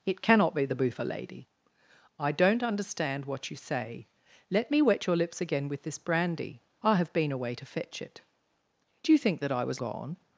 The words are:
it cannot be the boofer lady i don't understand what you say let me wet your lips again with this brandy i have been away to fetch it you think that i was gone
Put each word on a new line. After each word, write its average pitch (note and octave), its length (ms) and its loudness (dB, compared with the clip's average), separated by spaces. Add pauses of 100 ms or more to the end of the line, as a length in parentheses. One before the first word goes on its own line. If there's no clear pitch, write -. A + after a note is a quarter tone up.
it F#3+ 180 -4
cannot G#3+ 340 6
be C#3+ 100 2
the C3+ 100 -2
boofer B2+ 320 0
lady B2 400 -8 (680)
i D3 140 0
don't G3 320 4
understand E3+ 640 -4
what C3+ 260 -8
you - 60 -10
say A#2+ 520 -6 (420)
let G#3 220 0
me D4+ 100 4
wet B3 240 4
your F3 120 2
lips E3+ 240 -2
again C#3+ 260 -2
with C#3+ 160 -6
this D#3 140 -8
brandy E3 640 -2 (200)
i G#3+ 140 4
have F3 160 0
been D3+ 220 0
away B2 220 -4
to C3+ 100 -14
fetch - 360 -8
it - 200 -14 (840)
you D#4 120 6
think F#3 220 0
that C#3 120 -2
i B2 120 0
was B2+ 140 -4
gone A#2+ 380 -6 (220)